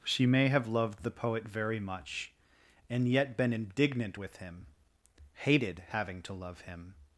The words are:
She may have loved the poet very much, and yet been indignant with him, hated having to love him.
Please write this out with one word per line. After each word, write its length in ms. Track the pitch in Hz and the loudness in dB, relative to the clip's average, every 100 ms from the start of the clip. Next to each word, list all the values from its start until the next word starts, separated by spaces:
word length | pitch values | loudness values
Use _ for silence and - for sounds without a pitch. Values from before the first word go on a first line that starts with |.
She 220 | - - | -4 2
may 220 | 123 131 135 | 4 6 6
have 200 | 139 113 | 2 2
loved 360 | 113 113 104 | 0 0 -2
the 80 | 117 | -8
poet 360 | - 123 113 110 | -4 -2 -2 -4
very 320 | 107 110 110 | -4 -4 -4
much, 520 | 98 92 - - - _ _ _ _ _ _ | -6 -8 -10 -10 -10 _ _ _ _ _ _
and 180 | 123 123 | 0 4
yet 300 | 131 139 117 | 4 2 2
been 160 | 123 | 2
indignant 680 | 113 107 117 143 123 107 101 | 2 -2 2 4 4 -4 -6
with 200 | 98 - | -10 -10
him, 300 | 92 87 95 _ _ _ _ _ - | -12 -12 -16 _ _ _ _ _ -20
hated 480 | - 139 147 107 85 - | -4 4 4 4 -6 -6
having 320 | 110 95 92 | -4 -4 -8
to 100 | 85 | -10
love 280 | 95 90 87 | -10 -10 -12
him. 320 | - 87 87 - - | -14 -14 -14 -18 -20